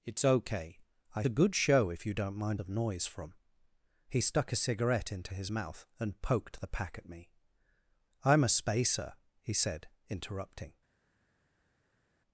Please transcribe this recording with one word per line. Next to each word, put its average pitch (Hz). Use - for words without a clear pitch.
"It's -
okay," 107
I 107
a 117
good 190
show 131
if 87
you 107
don't 101
mind 107
of 95
noise 104
from" -
He 127
stuck -
a 113
cigarette 117
into 95
his 98
mouth 104
and 104
poked -
the -
pack -
at 87
me. 85
"I'm 143
a 113
spacer," -
he 113
said, 82
interrupting. 95